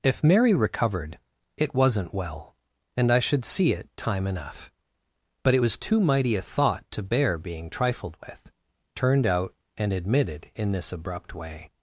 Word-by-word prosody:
If 135 Hz, +2 st, +1 dB
Mary 205 Hz, +8 st, +6 dB
recovered, 95 Hz, -, -2 dB, 0.4 s
it 150 Hz, -3 st, -1 dB
wasn't 120 Hz, -10 st, +3 dB
well, 85 Hz, -6 st, -8 dB, 0.4 s
and 120 Hz, -1 st, +3 dB
I 120 Hz, -, +6 dB
should 130 Hz, 0 st, 0 dB
see 185 Hz, -3 st, +5 dB
it -, -, -5 dB
time 95 Hz, -4 st, -3 dB
enough. 90 Hz, -6 st, -8 dB, 0.7 s
But 130 Hz, -, +4 dB
it 130 Hz, -, +5 dB
was 120 Hz, -4 st, +3 dB
too 220 Hz, 0 st, +1 dB
mighty 135 Hz, -, +2 dB
a -, -, -3 dB
thought 90 Hz, -, -1 dB
to 105 Hz, -, -1 dB
bear 120 Hz, -1 st, +1 dB
being 80 Hz, 0 st, -9 dB
trifled 125 Hz, -9 st, -3 dB
with, -, -, -17 dB, 0.5 s
turned 130 Hz, -1 st, +2 dB
out 90 Hz, 0 st, -1 dB, 0.2 s
and 105 Hz, -2 st, -2 dB
admitted 95 Hz, -, -1 dB
in 105 Hz, -2 st, -3 dB
this 90 Hz, -4 st, 0 dB
abrupt 90 Hz, 0 st, -9 dB
way. 80 Hz, -1 st, -12 dB
105 Hz, 165 wpm, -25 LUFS, 90-130 Hz, 0.7 s, Mary